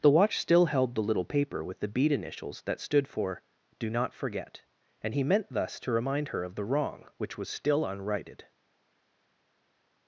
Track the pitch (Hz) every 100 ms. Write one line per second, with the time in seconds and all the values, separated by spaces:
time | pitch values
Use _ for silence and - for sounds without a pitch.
0 | 151 151 214 - - 170 165 135 127 120
1 | 104 104 90 143 143 80 82 92 104 123
2 | 151 131 80 - 73 - - - - 147
3 | 139 - 95 92 _ _ _ _ 110 117
4 | 123 - 127 98 - - _ _ _ _
5 | 110 123 135 208 - 120 92 - - 117
6 | 127 143 147 92 90 107 104 143 117 90
7 | - _ 107 - 98 - 147 143 101 98
8 | 98 104 76 65 - _ _ _ _ _
9 | _ _ _ _ _ _ _ _ _ _